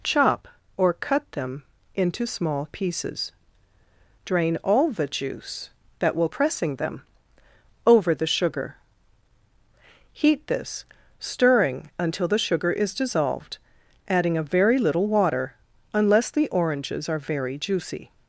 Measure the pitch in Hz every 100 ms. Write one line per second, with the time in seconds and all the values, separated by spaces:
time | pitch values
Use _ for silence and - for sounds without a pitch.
0 | - 294 247 117 - _ _ - 185 170
1 | - 294 _ - 131 139 _ _ _ -
2 | 180 - 240 - 165 143 151 - 185 170
3 | - - - _ _ _ _ _ _ _
4 | _ _ - 180 165 165 - 220 320 208
5 | 143 - 135 - - - - _ _ _
6 | 165 160 165 - 302 - 160 135 143 135
7 | _ _ _ _ _ _ _ _ - 233
8 | 180 151 160 - 170 139 139 - _ _
9 | _ _ _ _ _ _ _ _ - _
10 | _ - 302 302 - 143 - - - -
11 | _ _ - - 247 247 151 131 151 -
12 | 170 - 175 214 - 165 175 - 208 -
13 | 262 165 139 127 - - _ _ _ _
14 | - 185 175 165 151 180 208 269 185 165
15 | 208 214 180 131 131 _ _ _ _ 214
16 | 208 208 240 - 302 180 165 143 139 147
17 | 151 156 143 147 127 143 - 190 - 143
18 | 143 _